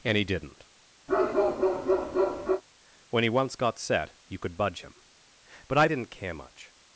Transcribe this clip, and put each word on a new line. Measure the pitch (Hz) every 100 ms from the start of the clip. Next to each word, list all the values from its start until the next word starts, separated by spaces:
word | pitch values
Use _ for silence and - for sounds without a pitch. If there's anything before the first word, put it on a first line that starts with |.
And | 120 107
he |
didn't. | 95 90 71 - - _ _ _ - - - - 311 - 190 - - - - - 190 - - 127 - _ _ - _
When | 117
he | 113
once | 123 135
got | - 120 -
set, | - 98 76 - _
you | 95
could | 95 87
budge | 101 85
him. | 73 - _ _ _ _ - - -
But | 135
I | 160
didn't | 143 113
care | - 92
much. | 80 64 - - _ _